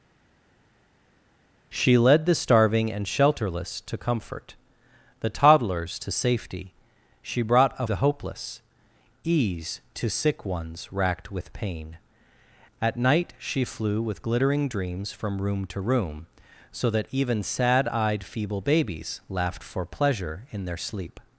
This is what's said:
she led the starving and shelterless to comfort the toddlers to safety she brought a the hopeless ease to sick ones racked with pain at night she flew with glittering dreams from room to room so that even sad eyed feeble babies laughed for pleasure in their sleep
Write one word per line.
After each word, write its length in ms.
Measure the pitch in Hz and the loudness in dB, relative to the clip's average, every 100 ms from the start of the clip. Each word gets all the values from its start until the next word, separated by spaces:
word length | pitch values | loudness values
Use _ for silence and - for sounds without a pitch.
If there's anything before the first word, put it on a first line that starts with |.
| _ _ _ _ _ _ _ _ _ _ _ _ _ _ _ _ _ | _ _ _ _ _ _ _ _ _ _ _ _ _ _ _ _ _
she 220 | - - 123 | -2 4 6
led 300 | 120 156 160 | 6 6 4
the 80 | |
starving 580 | 165 - 117 110 110 110 | 0 4 6 6 4 0
and 160 | 107 101 | -4 -4
shelterless 720 | - 143 147 104 85 85 - - | 2 2 2 -4 -4 -8 -12 -10
to 100 | 104 | -6
comfort 600 | - 117 - - - - _ _ _ _ _ _ | -2 -4 -4 -14 -14 -20 _ _ _ _ _ _
the 100 | 110 | -4
toddlers 680 | - 147 156 110 87 82 - | 6 8 8 4 -2 -4 -8
to 100 | - | -8
safety 640 | - 123 120 - 92 95 _ _ _ _ _ | -2 0 0 -4 -10 -10 _ _ _ _ _
she 180 | - 123 | -6 -2
brought 320 | 110 120 131 - | 4 6 4 2
a 80 | 117 | -2
the 180 | 92 | 2
hopeless 560 | 143 143 87 82 - - _ _ _ _ _ _ | 2 0 -8 -8 -14 -16 _ _ _ _ _ _
ease 560 | 165 170 110 85 80 - _ | 0 2 2 -2 -8 -12 _
to 160 | - 113 | -6 -4
sick 340 | - 151 147 | 0 0 0
ones 480 | 101 87 82 82 - | -4 -4 -6 -10 -8
racked 400 | 98 92 87 - | 0 0 0 -6
with 220 | 98 - | -8 -8
pain 420 | - 104 82 78 82 _ _ _ _ _ _ - _ | -8 -6 -6 -10 -16 _ _ _ _ _ _ -20 _
at 160 | 113 120 | -4 0
night 340 | 123 156 175 - | 2 2 0 -10
she 260 | - 139 | -6 -2
flew 380 | 123 - 110 104 | -2 -2 0 0
with 200 | 113 98 | -2 -4
glittering 460 | 113 120 135 143 143 | -2 2 2 2 0
dreams 460 | 104 92 90 101 | -2 -4 -4 -8
from 280 | - 107 98 | -6 -4 -2
room 260 | 98 98 95 | -2 -2 -4
to 140 | 98 | -4
room 460 | 98 127 87 76 80 - - - - | 0 0 0 -6 -12 -20 -20 -20 -20
so 180 | - 120 | -2 0
that 180 | 107 104 | 0 0
even 320 | 135 127 110 | -2 0 0
sad 440 | 101 - 123 127 131 | -2 0 2 4 2
eyed 340 | 117 107 107 | 0 0 0
feeble 360 | - 110 101 101 | -4 -6 -2 -2
babies 640 | 92 160 117 82 82 - - | 2 2 0 -6 -10 -14 -6
laughed 320 | 92 90 - | -2 -2 -4
for 240 | - 98 87 | -8 -6 -6
pleasure 640 | - 143 110 85 80 123 | 0 0 0 -4 -8 -8
in 160 | 104 90 | -6 -6
their 120 | 85 | -6
sleep 420 | - 101 87 - - | -6 -6 -8 -12 -20